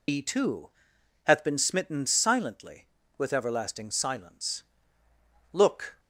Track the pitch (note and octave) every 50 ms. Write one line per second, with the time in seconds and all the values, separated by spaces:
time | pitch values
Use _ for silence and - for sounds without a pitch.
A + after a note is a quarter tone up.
0 | _ - C#3+ C#3+ C3+ - - C4 C#4 F#3+ A2+ E2 D2 - _ _ _ _ _ _
1 | _ _ _ _ _ - D3+ - - D3+ C#3+ C3+ - - - F#3 F#3 - D#3 C#3+
2 | C3+ - - - - A3 B3 B3+ G3 A#2+ G2+ - - F2 D2+ - - _ _ _
3 | _ _ _ - C#3 C3 C#3+ C3 A2+ A#2+ A#2 A#2 G#2+ F#2+ - - G#2+ G#2+ - -
4 | - C3+ C3 A2+ F2 E2+ - _ - - - - - _ _ _ _ _ _ _
5 | _ _ _ _ _ _ _ _ _ _ - E3+ G3+ - - - - - - _
6 | _